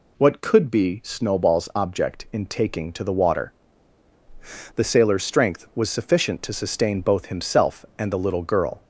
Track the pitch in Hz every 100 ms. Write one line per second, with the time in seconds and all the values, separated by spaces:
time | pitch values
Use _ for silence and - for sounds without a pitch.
0 | _ _ 139 143 - 220 147 107 92 101
1 | - - 110 95 90 82 - 104 95 92
2 | 69 - - 110 98 - 107 90 80 -
3 | 101 95 90 78 - _ _ _ _ _
4 | _ _ - - - - - - 113 123
5 | 110 95 - 147 110 82 - - 113 -
6 | - 175 - 87 - 104 101 - 110 98
7 | 90 98 - 92 - 143 76 - - -
8 | 104 95 95 87 85 101 76 -